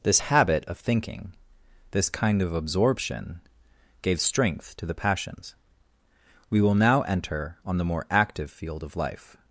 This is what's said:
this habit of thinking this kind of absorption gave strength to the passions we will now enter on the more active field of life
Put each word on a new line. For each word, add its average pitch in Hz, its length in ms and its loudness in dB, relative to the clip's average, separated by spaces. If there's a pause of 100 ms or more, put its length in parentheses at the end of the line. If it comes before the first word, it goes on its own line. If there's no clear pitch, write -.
this - 160 2
habit 92 500 4
of 90 120 -8
thinking - 560 -2 (560)
this 101 180 0
kind 104 320 2
of 85 140 0
absorption 82 840 -2 (600)
gave 90 200 0
strength - 560 -2
to - 100 -8
the 85 80 -4
passions - 600 -4 (960)
we 107 100 4
will 104 140 4
now 117 280 6
enter 82 640 -4
on 90 120 -2
the 90 80 0
more 85 260 -2
active 98 400 0
field 80 320 -10
of 76 120 -12
life 71 420 -6 (140)